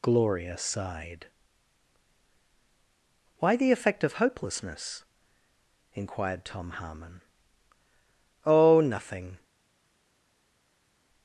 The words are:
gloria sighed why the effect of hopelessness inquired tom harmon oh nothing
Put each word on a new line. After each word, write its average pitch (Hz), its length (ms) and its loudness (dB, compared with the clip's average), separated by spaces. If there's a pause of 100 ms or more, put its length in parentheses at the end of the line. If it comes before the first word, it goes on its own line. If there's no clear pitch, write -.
gloria 98 560 2
sighed 85 680 -8 (2000)
why 196 180 2
the 262 160 2
effect 214 320 2
of 151 100 -2
hopelessness - 920 -6 (880)
inquired 95 500 -6
tom 87 280 -12
harmon 82 500 -14 (1200)
oh 160 380 8
nothing 95 560 -4 (1900)